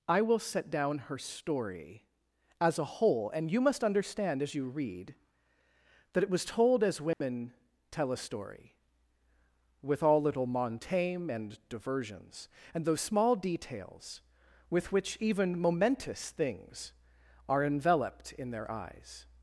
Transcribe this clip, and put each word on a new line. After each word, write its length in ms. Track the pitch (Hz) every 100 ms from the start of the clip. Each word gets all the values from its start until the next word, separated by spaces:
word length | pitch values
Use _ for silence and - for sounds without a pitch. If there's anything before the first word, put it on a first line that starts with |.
| -
I 140 | 175
will 180 | 226 226
set 300 | - 190 156
down 300 | 151 143 147
her 180 | 117 135
story 880 | - - - 139 110 90 76 104 _ _ _ _ _ _
as 180 | 170 156
a 80 |
whole, 440 | 147 - 226 123 104
and 200 | 156 160
you 100 | 220
must 220 | 269 262
understand 580 | 220 202 190 - 196 135
as 140 | 143
you 100 | 147
read 500 | 131 143 127 90 95 - _ _ _ _ _ _ _ _ _
that 100 | 185
it 60 | 202
was 160 | 180
told 380 | - - 233 254
as 180 | 208 -
women 520 | 151 165 135 123 120 _ _ _ _
tell 220 | - 135
a 60 | 127
story, 580 | - 110 98 98 - _ _ _ _ _ _ _ _ _ _ _
with 220 | 139 143
all 180 | 156 151
little 260 | 147 135 127
montame 840 | 123 123 113 - 180 180 180 170
and 240 | 113 107 107 _
diversions, 800 | 113 135 135 110 95 90 - - - -
and 120 | 165
those 160 | 156 156
small 360 | - 208 226
details 880 | 226 185 170 - 113 90 87 - - _ _ _ - _
with 220 | 170 -
which 240 | 196 - -
even 380 | 220 202 185 175
momentous 720 | 175 170 214 269 147 190 -
things 640 | - 143 90 - - - _ _ _ _ - -
are 180 | 139
enveloped 680 | 147 147 156 165 107 - -
in 180 | - 127
their 200 | 113 107
eyes. 580 | 110 87 - - - - -